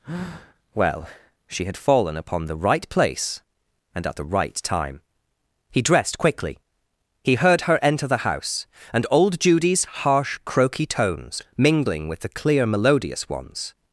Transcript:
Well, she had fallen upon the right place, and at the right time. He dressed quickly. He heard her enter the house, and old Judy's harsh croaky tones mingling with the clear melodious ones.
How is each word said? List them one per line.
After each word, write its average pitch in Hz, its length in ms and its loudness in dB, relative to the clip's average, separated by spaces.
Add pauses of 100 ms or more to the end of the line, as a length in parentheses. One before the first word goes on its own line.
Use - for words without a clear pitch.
(720)
Well, 78 340 -2 (400)
she - 180 -8
had 92 120 -8
fallen 104 400 2
upon 82 280 -6
the 78 100 -6
right 104 340 -2
place, - 520 -2 (520)
and 85 140 -6
at 71 100 -8
the 76 80 -10
right 85 320 -2
time. 73 460 -6 (680)
He 131 100 2
dressed 127 360 2
quickly. - 400 -2 (680)
He 131 120 4
heard 175 260 4
her 165 200 2
enter 147 260 0
the 127 180 -2
house, - 400 -4 (280)
and 117 180 2
old 175 280 4
Judy's 175 460 4
harsh - 600 -2
croaky 135 400 0
tones 82 560 -4 (160)
mingling 123 500 2
with 80 140 -6
the - 80 -8
clear 143 360 0
melodious 107 640 0
ones. 67 460 -10 (200)